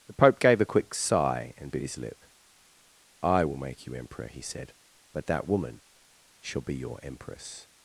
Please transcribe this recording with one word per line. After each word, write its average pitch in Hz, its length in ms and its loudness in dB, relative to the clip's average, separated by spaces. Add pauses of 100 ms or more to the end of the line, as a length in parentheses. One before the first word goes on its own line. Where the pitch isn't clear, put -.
The 104 60 -18
Pope 139 260 8
gave 120 220 6
a 104 40 6
quick - 280 0
sigh 64 640 0
and 69 140 -12
bit 73 100 -4
his 71 180 -8
lip." - 280 -12 (960)
I 90 240 4
will 71 140 -2
make 67 300 -10
you 62 80 -12
Emperor," 60 340 -12
he - 140 -16
said." - 320 -14 (380)
But - 140 -8
that - 220 -2
woman 80 340 -2 (580)
shall - 220 -6
be 69 140 -6
your 62 260 -10
Empress." - 680 -16 (160)